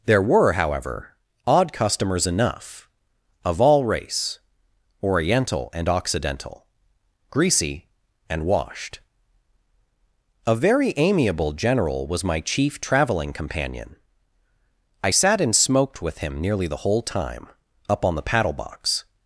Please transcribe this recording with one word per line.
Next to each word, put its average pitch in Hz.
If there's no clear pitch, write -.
There 104
were, 131
however, 69
odd 160
customers 95
enough, -
of 87
all 143
race, -
oriental 92
and 85
occidental, 80
greasy 85
and 80
washed. -
A 113
very 214
amiable 110
general 78
was 85
my 82
chief 143
traveling 101
companion; 65
I 98
sat 190
and 120
smoked -
with 80
him 71
nearly 95
the 73
whole 104
time, 67
up 104
on 87
the 78
paddle 104
box. -